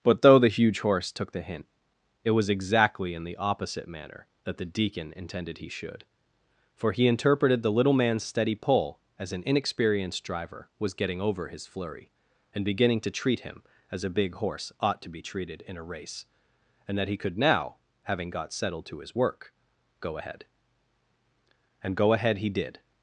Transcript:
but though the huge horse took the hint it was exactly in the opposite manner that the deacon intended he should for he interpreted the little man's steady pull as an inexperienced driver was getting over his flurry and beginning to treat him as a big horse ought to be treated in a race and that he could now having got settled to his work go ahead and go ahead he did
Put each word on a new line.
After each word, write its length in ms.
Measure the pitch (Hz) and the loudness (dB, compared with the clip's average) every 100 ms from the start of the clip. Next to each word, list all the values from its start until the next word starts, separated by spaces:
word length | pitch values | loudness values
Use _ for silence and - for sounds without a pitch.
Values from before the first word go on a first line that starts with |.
but 180 | 123 117 | 4 8
though 180 | 139 135 | 10 10
the 80 | 120 | 8
huge 320 | 104 113 98 | 4 2 4
horse 320 | 107 95 - | 0 0 -2
took 200 | - 101 | -8 -8
the 100 | 92 | -8
hint 240 | 82 82 - _ _ _ _ _ | -10 -12 -14 _ _ _ _ _
it 80 | 113 | 0
was 180 | 110 101 | 2 2
exactly 640 | 98 95 110 107 - 92 | 0 2 4 4 2 -8
in 100 | 85 | -6
the 140 | 85 90 | -8 -4
opposite 500 | 101 101 92 - - | -4 -2 -4 -8 -10
manner 400 | 80 76 - - _ | -14 -16 -18 -20 _
that 120 | - 90 | -12 -8
the 80 | |
deacon 480 | 87 110 110 - 76 | -6 -2 -2 -2 -10
intended 440 | - 90 92 82 78 | -12 -10 -8 -8 -10
he 100 | 87 | -12
should 360 | - - - - _ _ _ _ _ _ | -10 -12 -14 -20 _ _ _ _ _ _
for 160 | _ 113 | _ -2
he 160 | 95 123 | 4 4
interpreted 540 | 120 139 143 127 127 | 4 2 4 4 2
the 100 | 110 | 2
little 220 | 107 135 | 2 4
man's 300 | 135 120 110 | 4 2 0
steady 320 | - - 110 | -4 -2 -2
pull 440 | 107 - 127 73 - _ _ | -2 2 2 0 -10 _ _
as 120 | 92 | -8
an 120 | 92 | -6
inexperienced 840 | 107 143 - - 110 101 92 - | 0 0 0 0 0 2 -2 -8
driver 440 | - 85 85 - - _ | -8 -8 -8 -14 -20 _
was 140 | 104 | -4
getting 260 | - 98 90 | -2 -4 0
over 280 | 104 92 76 | -2 -2 -8
his 180 | 80 - | -10 -12
flurry 440 | 95 85 62 - _ _ _ _ | -10 -10 -10 -18 _ _ _ _
and 120 | 104 | -4
beginning 360 | 101 98 120 113 | -2 4 4 4
to 100 | 104 | -2
treat 300 | - 135 117 | -2 -2 -2
him 220 | - - _ _ _ | -4 -16 _ _ _
as 100 | 95 | -6
a 80 | 98 | -4
big 260 | 92 95 87 | -2 -2 -2
horse 360 | 104 73 - _ | -6 -4 -12 _
ought 200 | 104 - | -2 -2
to 60 | 90 | -8
be 140 | 82 | -14
treated 400 | - 98 87 80 - | -10 -8 -8 -12 -12
in 80 | 87 | -12
a 60 | |
race 440 | 82 82 - - - _ _ _ _ _ - | -10 -12 -12 -16 -18 _ _ _ _ _ -6
and 100 | 101 | -4
that 100 | 95 | -2
he 80 | 101 | -2
could 220 | 98 90 | -4 0
now 380 | 143 107 65 - _ _ | 0 2 -2 -12 _ _
having 260 | - 92 87 | -6 -6 -4
got 220 | 87 80 | -8 -8
settled 340 | - 101 82 - | -6 -6 -6 -10
to 120 | 76 | -14
his 160 | 69 | -10
work 380 | 117 127 - - _ _ _ _ _ | -2 -2 -2 -20 _ _ _ _ _
go 180 | 87 78 | -8 -8
ahead 300 | - - - _ _ _ _ _ _ _ _ _ _ _ _ _ | -10 -14 -18 _ _ _ _ _ _ _ _ _ _ _ _ _
and 120 | 98 | -6
go 200 | 95 107 | 2 4
ahead 240 | 110 117 98 | 4 2 0
he 100 | 104 | -2
did 320 | 98 76 - _ _ | -2 -4 -10 _ _